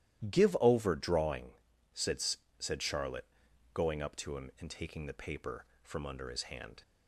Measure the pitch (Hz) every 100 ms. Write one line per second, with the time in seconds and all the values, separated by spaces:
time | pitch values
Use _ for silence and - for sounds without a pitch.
0 | _ _ 107 160 202 175 120 120 107 76
1 | - 85 78 65 64 - _ _ _ -
2 | - 76 - - _ _ - 71 - 73
3 | 67 64 - _ _ _ _ - 82 76
4 | 71 - - 71 65 - 82 - 82 82
5 | 73 - - 71 65 58 - _ - 87
6 | 69 65 64 62 - 64 55 55 _ _